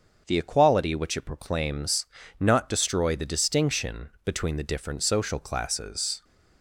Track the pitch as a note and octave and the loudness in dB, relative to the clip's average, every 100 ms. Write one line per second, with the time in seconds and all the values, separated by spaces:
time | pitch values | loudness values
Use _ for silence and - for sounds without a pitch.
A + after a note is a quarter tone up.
0 | _ _ - F2 - C#3+ D3+ G#2+ D#2+ D#2+ | _ _ 0 0 2 6 8 6 2 -2
1 | D#2+ D#2+ - D#2 - E2 D2+ C#2+ D2 - | -2 -6 -6 -12 -4 -2 0 -4 -2 -4
2 | - - - - G2+ A#2+ - G#2 - F#2 | -4 -18 -20 0 4 4 2 -2 0 2
3 | E2+ D#2 D2+ D#2 - D3 D3+ - - A1 | 2 0 -2 -2 0 2 0 -2 -6 -10
4 | - _ - - E2+ D2+ D2 D2 - D2 | -14 _ -6 -2 -2 -2 -4 -6 -6 -4
5 | - G#2+ G#2 D2 - C2 A1+ - G#1 G#1 | 0 0 0 -6 -4 -6 -4 -6 -6 -6
6 | - - _ _ _ _ | -6 -6 _ _ _ _